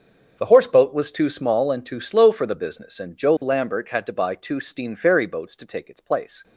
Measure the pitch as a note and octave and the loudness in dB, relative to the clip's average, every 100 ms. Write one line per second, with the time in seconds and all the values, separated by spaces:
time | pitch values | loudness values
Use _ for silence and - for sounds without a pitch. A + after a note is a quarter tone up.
0 | _ _ _ _ - B3 - C3 C3+ D3 | _ _ _ _ 6 6 8 4 4 0
1 | C#3+ - D3 - B2+ A2+ C#3+ B2+ - B2 | -6 -2 -2 -2 0 0 0 -4 -8 -10
2 | - G#3+ A3+ G#3+ A#2+ F#2+ E2+ - - - | -2 6 6 4 -4 -4 -6 -10 -14 -12
3 | F#2 E2+ C#3 D#3+ C3 C3+ B2 G2 - A#2 | -12 -2 0 2 0 -2 -2 -6 -4 -6
4 | G#2+ G2+ F#2 F#2+ - C#3 - - B2 A2 | -6 -4 -4 -4 -6 -6 -6 -8 -10 -2
5 | E3+ F3+ G#2 E2 D#2+ - - G2 - - | 2 2 0 -8 -10 -16 -12 -12 -12 -20
6 | _ C3 - - - | _ -6 -4 -14 -14